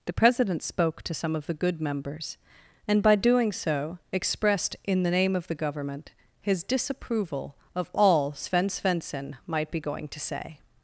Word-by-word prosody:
The 175 - -4
president 230 - +4
spoke 165 -2 0
to 165 - -4
some 160 0 -2
of 155 -2 -4
the 170 - -2
good 175 +1 -1
members 145 0 -5 0.5
and 210 -1 +4
by 215 -1 +8
doing 235 +1 +4
so 160 -1 -2
expressed 200 +1 +1
in 185 -2 +2
the 175 - +2
name 190 +1 +3
of 180 -2 -3
the 165 - -3
Government 145 -1 -5 0.3
his 195 -4 0
disapproval 225 - -2 0.2
of 180 -1 -3
all 160 -8 +5
Sven 180 +6 0
Svensson 175 -7 -2
might 155 -2 -2
be 165 - -3
going 150 0 -5
to 150 - -10
say. 150 +1 -6
175 Hz, 170 wpm, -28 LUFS, 150-195 Hz, 0.5 s, by